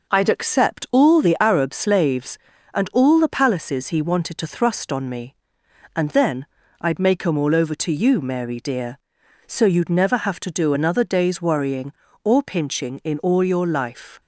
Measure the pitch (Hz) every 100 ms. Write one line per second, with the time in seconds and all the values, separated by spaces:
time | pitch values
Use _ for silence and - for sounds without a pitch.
0 | _ 196 196 180 - - 220 - - 254
1 | 294 330 202 - 214 175 135 - - 202
2 | 147 127 - - _ _ _ - 196 254
3 | 269 320 311 - 269 180 - 131 - 160
4 | 151 180 170 165 156 - 240 - - 135
5 | 131 123 120 _ _ _ _ _ - -
6 | 151 269 233 127 147 _ _ _ 170 165
7 | 185 185 185 147 147 165 160 156 - 151
8 | 233 233 131 127 120 120 143 127 120 120
9 | _ _ _ _ _ - 214 175 170 175
10 | 185 247 208 175 185 160 156 143 160 175
11 | 240 185 180 180 170 151 139 135 139 _
12 | _ _ 208 254 - 180 143 - 127 131
13 | 160 151 180 180 185 180 180 151 123 -
14 | - -